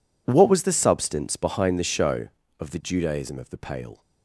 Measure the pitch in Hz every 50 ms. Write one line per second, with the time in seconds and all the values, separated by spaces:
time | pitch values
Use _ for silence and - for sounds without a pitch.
0 | _ _ _ _ _ - 123 156 196 233 190 175 - 190 175 - - 110 87 -
1 | - - - 76 71 - - - - 87 - - 95 92 90 90 85 - - -
2 | 87 73 65 58 57 - _ _ _ _ _ _ 82 69 78 85 - - - 90
3 | 85 80 76 73 69 64 71 65 62 _ - - - - 69 65 62 57 53 _
4 | _ _ _ _